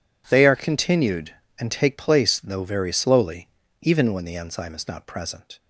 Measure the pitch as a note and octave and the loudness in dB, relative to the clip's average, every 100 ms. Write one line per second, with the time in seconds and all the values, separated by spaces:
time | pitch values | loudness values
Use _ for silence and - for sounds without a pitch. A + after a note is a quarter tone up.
0 | _ _ - B2+ C#3 C3+ - D3+ - F3 | _ _ 2 6 6 4 -2 -4 0 2
1 | B2 F2 D#2 _ _ - A#2 - C#3+ - | 2 -2 -8 _ _ -10 -8 0 -2 -2
2 | - D3+ G#2+ - - F#2+ F#2 G2+ F#2 - | 2 2 2 -2 -4 -6 -4 -4 -2 -2
3 | - C3 F2+ E2 - _ _ _ D#3+ D#3+ | 4 4 4 -6 -16 _ _ _ 0 2
4 | A#2+ F#2 E2+ E2+ E2+ - E2+ D#2 - D#2+ | 0 -2 -6 -10 -10 -10 -10 -10 -12 -12
5 | - F#2 E2+ - _ - | -12 -10 -10 -12 _ -20